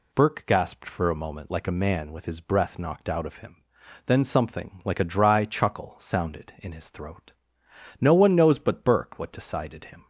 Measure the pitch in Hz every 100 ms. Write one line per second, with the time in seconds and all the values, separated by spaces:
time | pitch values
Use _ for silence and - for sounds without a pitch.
0 | _ - 151 - - 98 90 - - -
1 | 87 78 80 73 71 85 - 90 98 90
2 | 76 80 - 80 - 98 87 - 85 78
3 | - 82 78 - - - _ _ - -
4 | - 127 135 135 117 - 87 92 98 90
5 | 90 92 104 107 104 - 104 - - -
6 | - 92 82 78 - - 95 80 - -
7 | 76 - _ _ _ _ _ - - -
8 | 131 170 202 175 160 135 - - - 107
9 | - - 82 - - 85 78 78 - 82